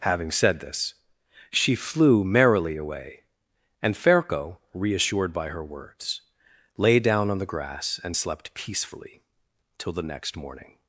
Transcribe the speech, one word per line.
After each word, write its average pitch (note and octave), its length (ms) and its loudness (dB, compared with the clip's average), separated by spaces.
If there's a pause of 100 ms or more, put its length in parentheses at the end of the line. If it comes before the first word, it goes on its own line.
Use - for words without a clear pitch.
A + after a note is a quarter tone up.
Having E2+ 300 0
said F2+ 280 2
this - 360 -8 (580)
she - 220 2
flew C3+ 480 4
merrily F#2+ 540 4
away, C#2 460 -10 (580)
and G#2+ 120 2
Ferko, F#2 640 2 (140)
reassured F#2+ 600 -2
by E2 160 -4
her D#2+ 140 -8
words, C#2+ 580 -10 (560)
lay A2+ 200 6
down G#2+ 320 4
on G2 100 -2
the F#2+ 120 -6
grass C#2+ 540 -6
and F2 100 -4
slept - 400 -6
peacefully - 680 -8 (580)
till - 120 -4
the E2+ 120 -4
next D2+ 320 -8
morning. C2+ 400 -14 (140)